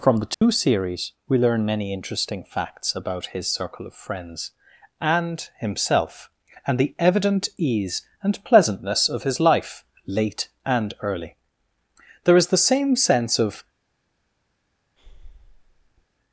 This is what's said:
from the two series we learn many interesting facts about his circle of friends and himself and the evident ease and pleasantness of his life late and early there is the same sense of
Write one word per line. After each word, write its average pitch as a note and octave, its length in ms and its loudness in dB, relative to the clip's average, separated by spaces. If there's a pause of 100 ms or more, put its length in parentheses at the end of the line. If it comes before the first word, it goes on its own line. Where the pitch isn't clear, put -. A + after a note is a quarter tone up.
from B2 160 4
the G#2+ 80 -2
two - 240 2
series F#2+ 640 0 (160)
we C3+ 80 4
learn A#2 260 2
many G#2+ 300 -2
interesting G2 500 -6
facts - 520 -6
about F#2 400 -6
his F#2 180 -4
circle - 320 -8
of F#2+ 80 -14
friends F2 560 -10 (500)
and E3+ 480 -2 (120)
himself - 720 -2 (340)
and B2+ 140 0
the C#3+ 180 0
evident F#3+ 580 2
ease A2 460 -2 (220)
and G3+ 200 -2
pleasantness G#2 680 2
of B2+ 120 -4
his - 180 -2
life D#3 440 2 (240)
late G#2 400 -2 (180)
and A2+ 360 -2
early F2+ 340 -6 (880)
there F3 120 6
is F3 120 4
the F#3 100 2
same C#4 380 2
sense A#2+ 420 2
of G#2+ 260 -2 (2750)